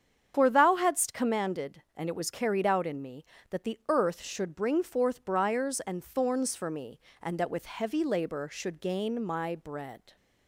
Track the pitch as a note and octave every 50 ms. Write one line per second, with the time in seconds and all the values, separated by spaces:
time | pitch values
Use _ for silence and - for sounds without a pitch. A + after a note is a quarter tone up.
0 | _ _ _ _ _ _ - C#4 C4+ B3+ A3+ C#4 D4 E4+ F#4 F4 F4+ F4+ D#4 -
1 | - - - - B3+ A#3 A3 G#3+ G3 F#3+ F3+ E3 C#3 C#3 - D3+ _ _ _ -
2 | D#3+ E3+ E3 F3+ D#3+ - - - B3 A3 G3+ G3 F#3+ G3+ F#3+ F#3 F3 E3 C#3+ C#3
3 | C#3 C3 B2 C#3+ - _ - - - _ - F3+ _ A3+ A3 _ _ - D#4 C#4
4 | G3+ E3+ F3 - - - - - F#3+ F3 D3+ - G3+ A#3 C#4+ E4+ F4+ - - B3+
5 | B3 B3 B3+ - _ - F#3+ F#3 F#3+ G#3 A3+ B3 C4+ C#4 C4 B3+ - - F#3 F3+
6 | - - - C4 C4 B3 B3+ C4 C4 A#3+ - - F#3 E3 D#3 D3+ C3 A2+ D#3 _
7 | _ - - _ - F3 F3 E3+ F3 - - E3+ - - - - A3 A3 D#4 D#4
8 | E4 C#4+ G#3+ F3 E3 D3+ D#3+ C#3+ C#3+ C#3+ - - - F#3+ E3 D3+ - F3+ F#3 F#3+
9 | G#3 A3 A#3 A#3+ A3+ F3+ E3 E3 E3 E3+ E3+ E3 _ D#3 D3 C#3+ C#3+ C3+ A#2 -
10 | _ - - _ _ _ _ _ _